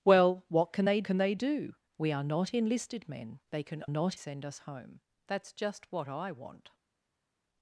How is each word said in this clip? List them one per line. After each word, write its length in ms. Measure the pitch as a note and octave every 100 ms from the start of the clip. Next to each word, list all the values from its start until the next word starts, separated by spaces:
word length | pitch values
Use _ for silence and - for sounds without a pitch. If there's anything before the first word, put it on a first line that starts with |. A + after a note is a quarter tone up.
"Well, 400 | G3 F#3+ F3+ F#3 _
what 240 | D#3+ E3+
can 140 | - G3
they 160 | G#3
can 140 | G3 F#3
they 160 | G3
do? 400 | G3+ C4 D4 D#3+ - _ -
We 120 | D#3
are 120 | C#3+
not 320 | C#3+ D#3 F#3
enlisted 520 | A#3+ A3 A#3+ - A#3 -
men; 320 | C3 A2+ C3 _
they 120 | D3+
can 220 | C#3+ D#3 D#3
not 320 | D3 F3+
send 280 | - - C#3+
us 180 | C#3+ -
home. 400 | - C3+ - - _ _ _
That's 260 | G3 -
just 400 | - G#3 - -
what 160 | F3+ C#3
I 220 | C#3 F#3+
want." 400 | B2 - C3 - _ _ _ _ _ _ _ _ _